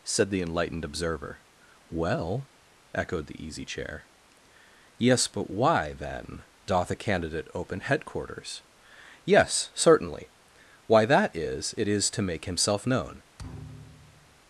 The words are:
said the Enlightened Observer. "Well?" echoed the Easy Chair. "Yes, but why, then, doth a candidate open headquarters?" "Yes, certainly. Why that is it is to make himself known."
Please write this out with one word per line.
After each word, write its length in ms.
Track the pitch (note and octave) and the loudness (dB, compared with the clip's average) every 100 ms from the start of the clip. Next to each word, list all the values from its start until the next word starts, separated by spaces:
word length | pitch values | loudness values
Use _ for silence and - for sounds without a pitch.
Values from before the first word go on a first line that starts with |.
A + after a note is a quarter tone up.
said 260 | - - G2+ | -2 0 2
the 120 | G2 | 0
Enlightened 440 | F2 E2+ E2+ E2 | -2 -2 -2 -4
Observer. 560 | D#2 D2+ E2 D#2+ D2 - - _ - - - | -6 -4 -4 -4 -8 -14 -20 _ -20 -20 -10
"Well?" 600 | E2 E2 D3 E2 A#2 C#3 _ _ _ _ | -4 -2 -2 -2 -4 -6 _ _ _ _
echoed 340 | - F2 E2+ D2 | -6 -4 -6 -6
the 160 | - | -12
Easy 220 | D#2 D2+ | -12 -10
Chair. 420 | - - - D2+ - _ _ - - - - - - - | -10 -8 -8 -12 -16 _ _ -20 -20 -20 -20 -20 -20 0
"Yes, 300 | A#2+ B2 - | 4 4 2
but 220 | G#2 - | -2 -4
why, 440 | G2 C#3 D3 D2+ | 0 2 2 0
then, 500 | C#2+ D2 B1+ - - - _ | -6 -8 -8 -10 -14 -16 _
doth 260 | - F#2 F2+ | 0 0 2
a 60 | F#2+ | -4
candidate 520 | - F#2 E2 D#2+ - | 0 0 0 -6 -6
open 280 | F#2 E2 F#2 | -8 -6 -6
headquarters?" 800 | - C#3+ - E2 C2 - - - - - - - - - | -2 -2 -2 -8 -8 -12 -12 -14 -18 -20 -20 -20 -20 -10
"Yes, 480 | - G3 - - - | 4 6 6 0 -4
certainly. 560 | - E3+ D#3 E2+ - - - - - - - - | 4 8 8 6 -8 -12 -20 -20 -20 -20 -20 6
Why 200 | A2 A2 | 6 8
that 300 | D#3 G#3 E2+ | 4 4 -2
is 380 | C#2+ C2+ - - | -4 -4 -6 -2
it 100 | G2+ | 0
is 220 | G#2 - | 2 0
to 100 | - | 0
make 240 | F#2+ D#2+ - | -2 -2 -6
himself 400 | F2 - G#2 B2+ | 0 0 0 0
known." 380 | B2+ C#2+ - - - - - - - - - - - - - | -2 -2 -12 -20 -16 -14 -12 -14 -16 -18 -20 -20 -20 -20 -20